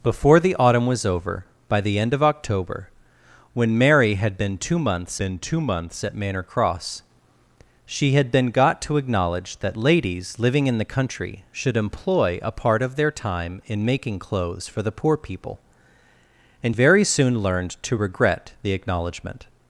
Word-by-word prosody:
Before 145 +7 +6
the 185 +1 +1
autumn 120 -1 +5
was 125 -3 -1
over, 90 0 -3 0.2
by 105 - +2
the 105 0 -1
end 110 +3 0
of 145 +1 +1
October, 135 - -1 0.6
when 115 -2 +1
Mary 130 -4 +6
had 100 0 -2
been 100 -1 -4
two 170 - -1
months 90 - -3
been 95 -3 -4
two 165 - -3
months 90 - -4
at 105 - -5
Manor 100 -3 -5
Cross, - - -2 0.9
she 140 -2 0
had 140 -4 +3
been 130 -1 +3
got 130 +3 +3
to 150 -1 0
acknowledge 90 -9 -3
that 110 - -5
ladies 95 - +1
living 135 +4 +2
in 120 -3 +1
the 105 - -2
country 105 -8 -5
should 130 -5 -2
employ 105 - -1
a 110 - -3
part 110 +1 0
of 130 +1 -4
their 150 0 +2
time 90 -7 -7
in 105 0 -4
making 125 -6 -2
clothes 90 -1 -5
for 110 - -6
the 110 - -3
poor 155 -1 +1
people; 95 -8 -13 1.0
and 115 -2 -1
very 135 - +6
soon 125 - +3
learned 90 -3 -3
to 125 - -2
regret 105 -5 0
the 100 - -3
acknowledgment. 90 -2 -6
110 Hz, 170 wpm, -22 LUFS, 95-135 Hz, 1.0 s, Before